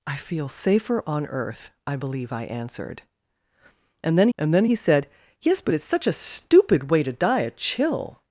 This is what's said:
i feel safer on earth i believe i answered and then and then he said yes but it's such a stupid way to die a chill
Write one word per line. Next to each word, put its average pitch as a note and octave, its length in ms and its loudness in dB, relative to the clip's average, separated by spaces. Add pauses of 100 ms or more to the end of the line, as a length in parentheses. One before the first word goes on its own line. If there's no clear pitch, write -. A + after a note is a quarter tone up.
i C#3+ 100 -8
feel D#3 300 -6
safer G#3+ 580 0
on D3+ 220 -2
earth A#2 420 -8 (160)
i C#3+ 100 -4
believe C3 380 -6
i A2+ 120 -6
answered - 580 -8 (1000)
and E3 140 2
then G#3 200 6
and D#3 140 0
then G3 120 4
he A#3 100 2
said C#3+ 320 2 (340)
yes F#4 200 0
but - 120 0
it's D3+ 100 -2
such - 220 -4
a F#3+ 80 2
stupid F3 800 2
way D#3+ 100 4
to C3 120 -2
die G3+ 280 0
a A#2 80 -2
chill - 800 -4